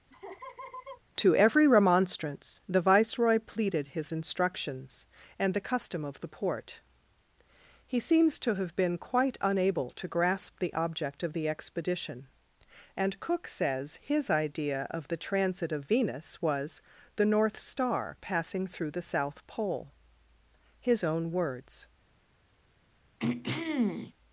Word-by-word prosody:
To -, -, +6 dB
every 300 Hz, +8 st, +7 dB
remonstrance 180 Hz, -, +4 dB
the 185 Hz, -1 st, +3 dB
Viceroy 225 Hz, +4 st, +5 dB
pleaded 195 Hz, -9 st, -2 dB
his 155 Hz, +3 st, -6 dB
instructions 160 Hz, -5 st, -3 dB, 0.3 s
and 195 Hz, 0 st, +1 dB
the 205 Hz, -, -2 dB
custom 215 Hz, -, -3 dB
of 140 Hz, -1 st, -9 dB
the -, -, -8 dB
port. -, -, -5 dB, 1.1 s
He 250 Hz, -, 0 dB
seems 325 Hz, +3 st, +4 dB
to 230 Hz, -4 st, +1 dB
have 185 Hz, -3 st, -4 dB
been 175 Hz, -2 st, +1 dB
quite 255 Hz, +7 st, 0 dB
unable 190 Hz, -8 st, +1 dB
to 180 Hz, -, -8 dB
grasp 180 Hz, +3 st, 0 dB
the 180 Hz, -2 st, -2 dB
object 160 Hz, -2 st, -3 dB
of 165 Hz, -, -2 dB
the 160 Hz, -2 st, -2 dB
expedition, 155 Hz, -4 st, -4 dB, 0.7 s
and 195 Hz, 0 st, -1 dB
Cook 345 Hz, 0 st, -2 dB
says 135 Hz, +2 st, -1 dB
his 295 Hz, -1 st, 0 dB
idea 145 Hz, -2 st, 0 dB
of 165 Hz, -4 st, -7 dB
the 170 Hz, -, -3 dB
transit 185 Hz, -2 st, -1 dB
of 145 Hz, -2 st, -4 dB
Venus 210 Hz, -, -1 dB
was, 145 Hz, -2 st, -2 dB, 0.3 s
"the 210 Hz, -, +3 dB
North 215 Hz, 0 st, +3 dB
Star 250 Hz, -3 st, -3 dB
passing 185 Hz, +1 st, -2 dB
through 165 Hz, -4 st, -6 dB
the 175 Hz, -1 st, -5 dB
South 140 Hz, -3 st, -3 dB
Pole. 190 Hz, -9 st, -5 dB, 0.9 s
His 240 Hz, -4 st, +3 dB
own 165 Hz, 0 st, -1 dB
words." 150 Hz, -9 st, -4 dB
180 Hz, 125 wpm, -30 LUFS, 155-210 Hz, 1.1 s, every